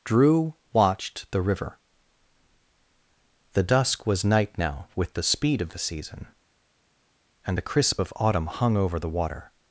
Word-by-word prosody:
Drew 155 Hz, +6 st, +4 dB, 0.2 s
watched 100 Hz, -4 st, +1 dB
the 100 Hz, -, 0 dB
river. 95 Hz, 0 st, -3 dB, 1.8 s
The 95 Hz, -, +3 dB
dusk 130 Hz, +4 st, +2 dB
was 100 Hz, -3 st, +1 dB
night 105 Hz, 0 st, +2 dB
now 80 Hz, -6 st, -4 dB
with -, -, -3 dB
the -, -, -5 dB
speed 145 Hz, -5 st, +2 dB
of 85 Hz, -, -5 dB
the 90 Hz, -1 st, -13 dB
season. 80 Hz, -2 st, -6 dB, 1.2 s
And -, -, -1 dB
the -, -, -1 dB
crisp -, -, +2 dB
of -, -, -3 dB
autumn 105 Hz, -7 st, +1 dB
hung 120 Hz, +2 st, 0 dB
over 90 Hz, -4 st, 0 dB
the 85 Hz, -, -6 dB
water. 80 Hz, -2 st, -5 dB
100 Hz, 150 wpm, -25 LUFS, 85-115 Hz, 1.8 s, Drew